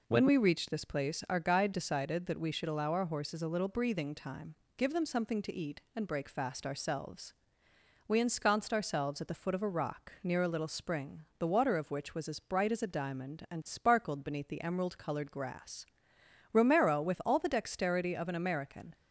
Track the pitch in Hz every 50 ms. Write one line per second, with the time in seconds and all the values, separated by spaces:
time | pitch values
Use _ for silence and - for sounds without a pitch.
0 | _ _ - 120 254 277 285 269 220 185 165 - - - 160 151 - - - 147
1 | 139 143 165 - - - 185 175 160 180 175 185 202 202 196 190 - - 156 143
2 | 139 139 156 175 180 185 165 - 160 160 147 - - 160 151 151 147 151 165 185
3 | 190 160 160 147 147 - - 156 165 160 165 175 185 196 - 240 240 240 214 170
4 | 147 143 151 - - 139 131 156 156 160 156 _ _ _ _ - 247 269 311 349
5 | 320 - - 240 220 - 226 208 196 - - - 165 147 147 - _ _ _ 233
6 | 214 - 156 143 135 - - - 135 127 131 - - 139 139 - - - 143 139
7 | 143 - 180 - - - _ _ _ _ _ _ _ _ _ _ _ _ _ _
8 | _ - 214 226 240 247 - - - 208 208 220 208 - 226 214 202 - - 151
9 | 139 143 147 - 160 - 165 - - 190 180 185 214 208 175 165 139 120 - -
10 | _ - - - - 180 175 180 180 175 165 160 156 156 - - - - 175 147
11 | 135 147 175 165 156 _ _ _ 170 165 180 226 269 277 196 160 147 - 143 143
12 | - - - 160 151 - 151 - _ _ 185 185 202 214 226 214 226 190 - 156
13 | 139 135 135 131 131 135 151 160 - _ 175 165 160 - - - _ 233 240 226
14 | - - 143 143 139 151 147 147 143 - 156 - - 170 180 180 180 180 - -
15 | - - 147 147 147 - - 139 135 127 - - - - - - - _ _ _
16 | _ _ _ _ _ - - - _ _ - 220 233 247 294 339 254 165 147 147
17 | 151 175 180 - - - 262 294 - 330 277 226 - - - - 190 180 175 180
18 | 175 180 180 - 170 175 175 170 175 185 175 143 139 - - - - 170 - _
19 | _ _